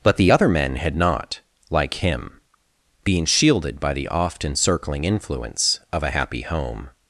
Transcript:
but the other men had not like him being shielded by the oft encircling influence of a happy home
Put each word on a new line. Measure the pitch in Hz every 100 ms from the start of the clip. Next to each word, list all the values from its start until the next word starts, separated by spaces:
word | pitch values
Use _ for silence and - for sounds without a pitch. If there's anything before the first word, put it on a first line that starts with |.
but | 104 -
the | 92
other | 131 185
men | 82 67 67
had | 80
not | 78 87 80 - - _ _ _
like | 80 69
him | - 95 67 50 - _ _ _ _ _ _
being | 101 90
shielded | 80 - 151 113 71 69
by | 73
the | 69 69
oft | 85 87 -
encircling | 76 71 - 87 - 71
influence | 82 107 - 64 58 - - - _
of | 82
a | 73
happy | 73 64 60
home | 65 82 64 55 69 _